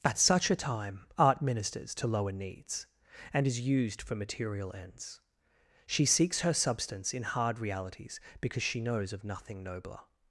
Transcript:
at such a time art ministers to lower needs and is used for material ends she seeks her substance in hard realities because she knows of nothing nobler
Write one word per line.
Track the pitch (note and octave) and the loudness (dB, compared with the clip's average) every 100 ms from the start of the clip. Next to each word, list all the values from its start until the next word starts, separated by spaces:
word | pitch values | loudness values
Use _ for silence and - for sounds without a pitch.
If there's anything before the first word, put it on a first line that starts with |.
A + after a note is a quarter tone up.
at | C#3+ - | 2 4
such | - F3+ - | 6 6 4
a | |
time | F3+ D3 A2 G2+ G2 - | 0 0 -4 -6 -10 -12
art | - C#3 C3 | 6 6 8
ministers | C#3 A2+ G2 - - | 2 0 -2 -6 -8
to | - A#2+ | -2 0
lower | A2 G2+ | 2 0
needs | F#2+ F#2+ - - - - _ _ - - | -2 -8 -10 -8 -8 -8 _ _ -18 -2
and | C#3+ | 2
is | C3+ A#2+ | 2 2
used | B2+ C3+ A#2 - | 2 4 2 -2
for | - | -6
material | A2 G2+ - A2 G2+ F#2+ | -4 -4 -4 -4 -4 -6
ends | F#2+ F#2 - - - _ _ _ _ _ _ | -8 -12 -12 -14 -14 _ _ _ _ _ _
she | - - | -4 2
seeks | C#3+ - F3 - | 4 6 4 2
her | F3 | 0
substance | D#3+ - A#2 - G2 G2 | 2 0 0 -4 -6 -6
in | B2+ | -4
hard | A2+ B2+ A#2 A2+ | -4 0 0 0
realities | A2 F#2+ F#2+ - - - - - | -2 -2 -6 -10 -14 -14 -16 -6
because | A#2+ - | -4 -2
she | - A#2+ | -2 -2
knows | A#2 A#2 F#2+ | 0 0 -2
of | G2 | -4
nothing | G2+ F#2+ - G2 | -6 -8 -8 -10
nobler | F#2 F2+ F#2+ G2+ - _ _ | -8 -8 -10 -14 -18 _ _